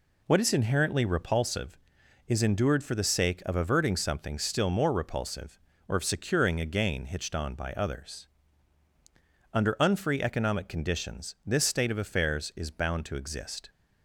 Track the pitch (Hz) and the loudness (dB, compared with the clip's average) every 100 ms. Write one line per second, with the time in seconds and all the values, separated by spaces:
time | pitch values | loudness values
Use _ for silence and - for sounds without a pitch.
0 | _ _ - 180 233 165 113 139 156 143 | _ _ 2 4 4 2 2 2 2 2
1 | 110 87 - 113 120 - 64 - _ _ | 2 0 2 0 0 -4 -8 -14 _ _
2 | _ _ - 113 113 101 127 147 - 110 | _ _ -2 2 4 4 4 2 0 -2
3 | 101 - 90 90 - 90 85 147 151 90 | 0 2 2 2 -2 0 2 2 2 0
4 | - 73 73 73 - - 95 92 156 104 | -2 -4 -6 -6 -4 0 0 2 0 0
5 | - 67 64 - - _ _ _ - 98 | -2 -6 -6 -10 -12 _ _ _ -2 -2
6 | - - - 180 110 82 80 98 107 67 | 0 -4 0 2 2 2 0 0 0 -2
7 | 65 87 - 80 73 64 65 - 101 62 | -6 -8 -4 -4 -4 -6 -8 -4 -4 -4
8 | - - - _ _ _ _ _ _ _ | -12 -18 -20 _ _ _ _ _ _ _
9 | _ _ _ _ _ 113 107 - 160 196 | _ _ _ _ _ 2 2 4 4 4
10 | - 143 120 120 110 104 87 85 78 85 | 0 0 0 0 0 0 -4 -4 -2 -2
11 | - 55 - - - 135 - - 120 107 | -4 -10 -12 -12 0 2 2 0 0 -2
12 | 101 92 80 76 - - 80 - 82 82 | -2 2 2 0 -4 -8 -8 -2 -2 0
13 | 78 71 69 73 - - - _ _ _ | -4 -6 -6 -8 -8 -12 -14 _ _ _